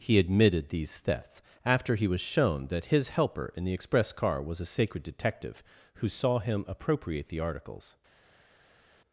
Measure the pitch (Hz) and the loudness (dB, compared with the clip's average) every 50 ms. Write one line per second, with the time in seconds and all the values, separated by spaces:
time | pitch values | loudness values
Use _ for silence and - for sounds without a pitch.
0 | - - 113 101 90 85 95 104 110 104 90 82 73 - - 82 76 - - - | 2 6 6 6 6 6 6 8 8 8 6 4 -2 -2 -4 -4 -4 -4 -8 -6
1 | _ - 78 60 - - - - _ - - _ _ 120 127 127 - - 120 98 | _ -2 -2 -2 -4 -16 -20 -20 _ -20 -20 _ _ 0 0 0 2 -2 0 0
2 | 107 95 90 90 - - - 160 139 101 78 69 67 67 87 85 - - 156 147 | 2 0 0 0 -2 -2 2 2 2 2 2 -2 -4 -4 -4 -4 0 0 0 0
3 | 131 - - - 151 - - 76 65 - - - 90 92 92 90 - - - 123 | 0 0 -2 0 -2 0 -2 -6 -8 -8 -6 -6 -4 -4 -4 -4 -4 0 2 2
4 | 107 - - - - 98 78 67 71 78 85 90 90 - - - 113 - - 85 | 2 0 -2 -2 0 0 0 0 -4 -6 -6 -6 -6 -6 0 -2 -2 0 -2 -8
5 | 71 82 71 - - - - - - 58 55 - - - - - - _ _ - | -10 -10 -10 -4 -4 -4 -4 -4 -12 -12 -12 -14 -20 -20 -20 -20 -20 _ _ -4
6 | - 101 - - - 127 123 120 92 120 107 95 78 - 92 - - - 156 139 | -4 -4 -2 0 0 0 0 0 0 -2 -2 -2 -2 -6 -10 -6 -2 -2 -2 -2
7 | - 87 80 73 71 - 82 80 80 85 73 - - - 50 50 - - - _ | -2 -4 -6 -6 -6 -6 -6 -4 -4 -4 -4 -6 -10 -12 -14 -14 -14 -18 -20 _
8 | _ _ _ _ _ _ _ _ _ _ _ _ _ _ _ _ _ _ _ _ | _ _ _ _ _ _ _ _ _ _ _ _ _ _ _ _ _ _ _ _
9 | _ _ | _ _